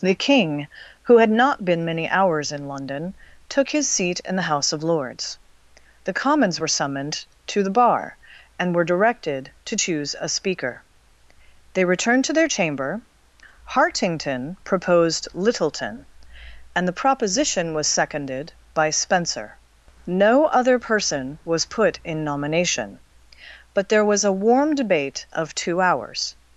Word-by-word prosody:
The 190 Hz, +1 st, +3 dB
King, 175 Hz, -, +2 dB, 0.4 s
who 240 Hz, -2 st, +8 dB
had 225 Hz, 0 st, +6 dB
not 240 Hz, +2 st, +3 dB
been 175 Hz, -3 st, 0 dB
many 165 Hz, -1 st, -3 dB
hours 160 Hz, -7 st, +2 dB
in 145 Hz, -1 st, -9 dB
London, 140 Hz, +5 st, -8 dB, 0.3 s
took 275 Hz, -1 st, 0 dB
his 300 Hz, -2 st, +1 dB
seat 180 Hz, -8 st, +1 dB
in 185 Hz, -, -6 dB
the 190 Hz, -2 st, -1 dB
House 145 Hz, 0 st, +1 dB
of 155 Hz, -, -5 dB
Lords. 160 Hz, -6 st, -3 dB, 0.7 s
The 190 Hz, -, -4 dB
Commons 260 Hz, -, +2 dB
were 160 Hz, -1 st, -1 dB
summoned 145 Hz, -1 st, -3 dB, 0.2 s
to 205 Hz, -, 0 dB
the 195 Hz, 0 st, -4 dB
bar, 245 Hz, -1 st, +3 dB, 0.4 s
and 180 Hz, 0 st, -1 dB
were 175 Hz, 0 st, +1 dB
directed 180 Hz, -, 0 dB, 0.2 s
to 225 Hz, -, -5 dB
choose 155 Hz, -9 st, -1 dB
a -, -, -6 dB
Speaker. 160 Hz, -11 st, -3 dB, 0.9 s
They 185 Hz, -, +3 dB
returned 235 Hz, +9 st, +3 dB
to 320 Hz, -, -1 dB
their 320 Hz, +1 st, +4 dB
Chamber. 165 Hz, -, -2 dB, 0.6 s
Hartington 175 Hz, -, -1 dB
proposed 170 Hz, -3 st, +1 dB
Littleton; 190 Hz, -, -2 dB, 0.7 s
and 175 Hz, +1 st, +1 dB
the 175 Hz, -, -5 dB
proposition 230 Hz, -, +1 dB
was 150 Hz, -1 st, 0 dB
seconded 145 Hz, -2 st, -2 dB, 0.2 s
by 155 Hz, -1 st, +3 dB
Spencer. 175 Hz, +2 st, -1 dB, 0.5 s
No 210 Hz, -, +5 dB
other 250 Hz, -3 st, +4 dB
person 160 Hz, -, -2 dB
was 165 Hz, -1 st, 0 dB
put 220 Hz, -4 st, 0 dB
in 155 Hz, -2 st, -6 dB
nomination; 145 Hz, -, -1 dB, 0.7 s
but 200 Hz, -1 st, 0 dB
there 215 Hz, -1 st, +4 dB
was 210 Hz, 0 st, +3 dB
a 195 Hz, -2 st, +1 dB
warm 260 Hz, +8 st, +3 dB
debate 170 Hz, -, -1 dB
of 160 Hz, -1 st, -5 dB
two 180 Hz, +1 st, -1 dB
hours. 180 Hz, -1 st, 0 dB
180 Hz, 140 wpm, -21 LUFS, 155-220 Hz, 0.9 s, who